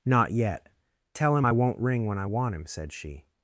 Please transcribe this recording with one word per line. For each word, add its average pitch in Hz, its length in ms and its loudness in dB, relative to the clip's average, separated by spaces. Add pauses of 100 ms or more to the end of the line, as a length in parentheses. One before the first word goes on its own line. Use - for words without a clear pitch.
"Not 123 260 4
yet; 110 380 -2 (440)
tell 147 220 2
him 139 120 4
I 120 80 4
won't 120 280 2
ring 120 260 0
when 101 140 -2
I 98 60 -4
want 107 320 -2
him," 80 120 -8
said 78 260 -10
she. 73 320 -14 (180)